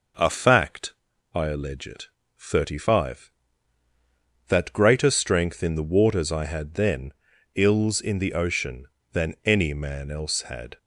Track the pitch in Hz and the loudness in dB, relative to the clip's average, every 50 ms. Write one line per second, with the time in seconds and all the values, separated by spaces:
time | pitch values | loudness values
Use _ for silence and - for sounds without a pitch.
0 | _ _ _ - 82 80 - - - 123 127 107 76 - _ - - - _ _ | _ _ _ 0 0 0 0 2 4 6 6 6 4 0 _ -14 -14 -14 _ _
1 | _ _ _ _ _ _ _ 87 80 78 76 71 69 69 69 67 - - - - | _ _ _ _ _ _ _ -4 -2 -2 -4 -4 -6 -8 -10 -10 -12 -16 -16 -18
2 | - _ _ _ _ _ _ _ - - - 82 - - 73 71 - - 113 98 | -20 _ _ _ _ _ _ _ -10 0 0 0 0 0 -6 -4 2 4 4 4
3 | 73 64 62 - - _ _ _ _ _ _ _ _ _ _ _ _ _ _ _ | 2 -2 -8 -12 -18 _ _ _ _ _ _ _ _ _ _ _ _ _ _ _
4 | _ _ _ _ _ _ _ _ _ _ - 90 - - _ - 101 110 127 127 | _ _ _ _ _ _ _ _ _ _ 0 0 0 -2 _ 4 6 6 6 6
5 | - 143 - - - - 98 87 87 85 - - 92 85 80 78 78 78 90 98 | 2 0 0 0 0 0 0 0 0 -2 -4 -4 -4 -4 -2 -4 -4 0 2 4
6 | 107 110 107 92 78 78 80 78 78 73 82 78 76 76 82 - 104 104 78 64 | 4 4 2 0 -4 -2 -4 -6 -6 -6 -6 -8 -8 -8 -4 -2 0 0 0 -2
7 | 65 71 _ _ _ _ _ _ _ _ _ 95 98 101 107 107 107 107 104 - | -8 -14 _ _ _ _ _ _ _ _ _ 4 4 4 4 4 2 0 -2 -2
8 | - 110 101 95 95 92 - 85 85 87 - - - 67 64 62 64 _ _ _ | -4 -2 -2 -2 -2 -2 -2 -2 -2 -2 -2 -4 -4 -6 -10 -12 -16 _ _ _
9 | _ _ - 87 82 80 - _ _ 107 107 104 87 76 73 71 73 71 69 69 | _ _ -4 -2 -2 -2 -6 _ _ 2 2 4 2 0 -2 -4 -6 -6 -8 -8
10 | 69 71 73 76 78 - - - - - 62 60 60 60 - _ _ | -8 -8 -8 -8 -6 -6 -6 -6 -6 -8 -12 -12 -12 -14 -18 _ _